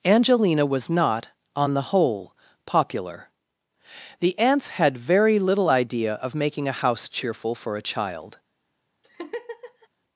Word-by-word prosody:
Angelina 205 - +4
was 135 -1 -3
not, 165 -10 +1 0.3
on 145 0 0
the 140 +7 -3
whole, 110 - +1 0.3
popular... - - -2 0.9
The 175 +2 0
aunts 265 +4 +3
had 145 -7 +1
very 200 - +4
little 190 -1 +2
idea 120 -4 +1
of 130 +5 -8
making 145 -1 -3
a 135 - -3
house 120 -4 -1
cheerful 115 -1 -5
for 105 -2 -7
a 105 - -7
child. 105 - -6
145 Hz, 125 wpm, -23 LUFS, 120-190 Hz, 0.9 s, Angelina